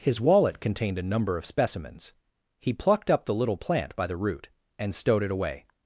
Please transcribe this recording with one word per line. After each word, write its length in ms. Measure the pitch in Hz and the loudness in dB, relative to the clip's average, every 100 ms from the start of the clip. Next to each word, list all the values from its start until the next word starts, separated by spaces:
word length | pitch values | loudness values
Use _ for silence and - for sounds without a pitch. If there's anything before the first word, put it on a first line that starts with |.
His 160 | - 113 | -2 0
wallet 400 | 127 196 127 - | 4 4 4 0
contained 380 | 113 101 107 92 | -4 -2 -2 -2
a 60 | |
number 340 | 90 110 98 87 | 0 0 0 -2
of 80 | |
specimens; 680 | - - 120 95 69 - - _ _ _ _ _ | -2 0 0 0 -8 -10 -12 _ _ _ _ _
he 140 | - | -6
plucked 380 | 123 - 208 - | 0 2 2 2
up 160 | 156 - | 0 0
the 80 | |
little 220 | 107 120 95 | 0 0 -2
plant 380 | - 160 73 | -2 -2 -2
by 120 | - 90 | -6 -4
the 100 | 87 | -2
root, 320 | 104 76 - _ _ - | -2 -4 -12 _ _ -8
and 160 | 104 | -4
stowed 260 | 92 - 107 | 0 2 2
it 80 | 101 | 2
away. 380 | 95 85 67 _ _ | -2 -2 -6 _ _